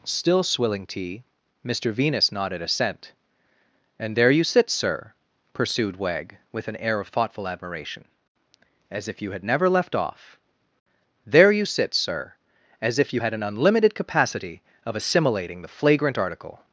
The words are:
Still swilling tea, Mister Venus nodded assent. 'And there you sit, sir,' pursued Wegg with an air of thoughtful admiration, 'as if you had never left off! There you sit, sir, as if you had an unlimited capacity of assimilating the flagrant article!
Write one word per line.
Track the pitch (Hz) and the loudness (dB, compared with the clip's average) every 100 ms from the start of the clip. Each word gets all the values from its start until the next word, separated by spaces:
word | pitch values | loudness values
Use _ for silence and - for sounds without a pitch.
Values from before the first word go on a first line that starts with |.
Still | - - 170 185 | -8 -2 2 2
swilling | 180 - 117 101 | 2 0 0 -2
tea, | 92 98 90 101 _ _ _ _ | -6 -8 -8 -10 _ _ _ _
Mister | 120 117 123 | -6 -2 -2
Venus | 107 147 123 - | 0 0 2 -2
nodded | 101 95 90 | -2 -4 -4
assent. | 85 - 117 82 - _ _ _ _ _ _ _ _ _ | -4 -2 -2 -4 -18 _ _ _ _ _ _ _ _ _
'And | 113 | -4
there | 110 120 | 2 4
you | 147 | 4
sit, | 165 - - | 4 2 2
sir,' | - 98 73 - _ _ _ _ | -2 -2 -4 -10 _ _ _ _
pursued | - 117 - 104 90 | -4 -2 0 -2 -2
Wegg | 92 82 - - _ | -4 -4 -8 -18 _
with | 113 - | -10 -8
an | 107 | -6
air | 110 107 | -4 -4
of | 98 | -2
thoughtful | - 113 - 95 | -2 -2 -4 -8
admiration, | 87 90 85 73 - - _ _ _ _ _ _ _ _ | -8 -8 -10 -10 -14 -16 _ _ _ _ _ _ _ _
'as | 101 104 | -8 -8
if | - | -8
you | 101 | -8
had | 95 | -6
never | 98 139 185 | -2 2 2
left | 185 175 | 2 0
off! | 107 80 - - - _ _ _ _ _ _ _ _ | -2 -2 -6 -20 -20 _ _ _ _ _ _ _ _
There | - 135 196 | 4 8 8
you | 208 | 6
sit, | 202 - 107 | -2 -2 -2
sir, | - - 82 - - _ _ _ _ | -2 -2 -6 -8 -16 _ _ _ _
as | 113 120 | -2 0
if | 131 | 0
you | 123 | 0
had | 117 | -2
an | 110 | -4
unlimited | 104 104 165 226 214 | -6 2 2 4 2
capacity | - - 160 127 101 92 82 _ _ | 2 -2 0 0 -2 -10 -14 _ _
of | 113 | -8
assimilating | 107 - 175 147 104 85 87 | -6 0 2 4 0 -6 -12
the | 85 | -16
flagrant | - 147 147 147 123 | 0 4 4 2 -2
article! | 92 82 - - _ | -4 -6 -14 -18 _